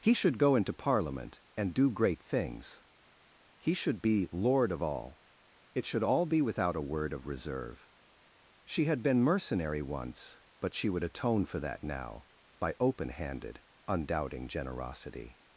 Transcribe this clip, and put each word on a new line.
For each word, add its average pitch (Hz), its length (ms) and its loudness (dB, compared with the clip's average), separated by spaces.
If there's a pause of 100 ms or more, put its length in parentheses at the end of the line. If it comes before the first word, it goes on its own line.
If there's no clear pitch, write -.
He 226 140 6
should 135 240 2
go 143 160 8
into 101 180 2
Parliament, 73 680 -2 (140)
and 92 200 -2
do 135 160 4
great 98 320 2
things. 65 600 -4 (760)
He - 140 0
should 147 300 -2
be 107 280 4
lord 117 400 2
of 80 120 0
all. 67 400 -4 (520)
It 127 120 -2
should 110 180 0
all 135 220 4
be 156 160 2
without 95 340 0
a 78 60 -2
word 76 320 -2
of 65 120 -8
reserve. 65 600 -8 (760)
She - 200 -2
had 143 180 0
been 127 200 4
mercenary 92 580 2
once, 67 600 -8 (200)
but 92 140 -2
she - 160 0
would 87 120 0
atone 104 440 0
for - 140 -6
that 71 220 -6
now 65 440 -8 (340)
by 82 180 0
open 123 300 0
handed, 62 540 -8 (240)
undoubting 73 600 -2
generosity. 64 920 -8 (200)